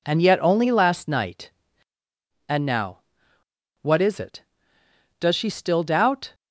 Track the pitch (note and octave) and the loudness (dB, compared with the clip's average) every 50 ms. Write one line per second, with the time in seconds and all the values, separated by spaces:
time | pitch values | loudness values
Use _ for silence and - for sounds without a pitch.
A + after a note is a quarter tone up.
0 | _ C#3+ D3+ E3 E3+ F3+ F#3 - - E3+ G3 A3 B3 B3 A#3+ G#3+ F#3 F3 F3 - | _ -2 0 4 4 4 4 4 4 2 2 2 2 2 2 2 2 2 0 -2
1 | - - D3 B2+ G#2 F2+ F2+ - - - _ _ _ _ _ _ _ _ _ _ | -6 -4 -4 -4 -4 -4 -8 -16 -20 -20 _ _ _ _ _ _ _ _ _ _
2 | _ _ _ _ _ _ _ _ _ - D3 D3 D3 C#3 B2 A2+ G#2 F#2 F#2+ _ | _ _ _ _ _ _ _ _ _ -6 -4 -2 -2 -2 -2 -4 -4 -6 -12 _
3 | _ _ _ _ _ _ _ _ _ _ _ _ _ _ _ _ - D3 D#3 D#3+ | _ _ _ _ _ _ _ _ _ _ _ _ _ _ _ _ -2 0 0 2
4 | F#3 G#3 G3 - F#2+ - - - _ _ _ _ _ _ _ _ _ _ _ _ | 0 -2 -2 -6 -12 -14 -14 -20 _ _ _ _ _ _ _ _ _ _ _ _
5 | _ _ _ _ - E3+ F3 - - G#3+ - - _ - E3+ E3 E3+ D3+ D#3 E3 | _ _ _ _ -2 0 0 0 -4 -6 -6 -6 _ -2 -2 -2 0 0 0 2
6 | G#3 B3+ C#4 C4+ - - _ _ _ _ | 2 0 0 -2 -10 -20 _ _ _ _